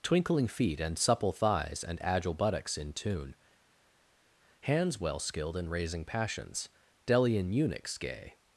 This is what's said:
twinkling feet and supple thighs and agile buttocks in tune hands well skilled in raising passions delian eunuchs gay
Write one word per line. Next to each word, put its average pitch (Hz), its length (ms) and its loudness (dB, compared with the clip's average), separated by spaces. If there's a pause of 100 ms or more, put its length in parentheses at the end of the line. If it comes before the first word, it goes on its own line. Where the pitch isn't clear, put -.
twinkling 170 440 2
feet 85 320 0
and 80 180 -2
supple 113 340 4
thighs 80 520 0
and 82 180 -4
agile 90 320 2
buttocks 92 440 0
in 73 160 -6
tune 76 420 -4 (1300)
hands 151 380 2
well 73 200 -2
skilled 82 360 -4
in 85 140 -4
raising 85 340 -2
passions - 640 -6 (360)
delian 117 480 4
eunuchs 131 440 -2
gay - 400 -8 (180)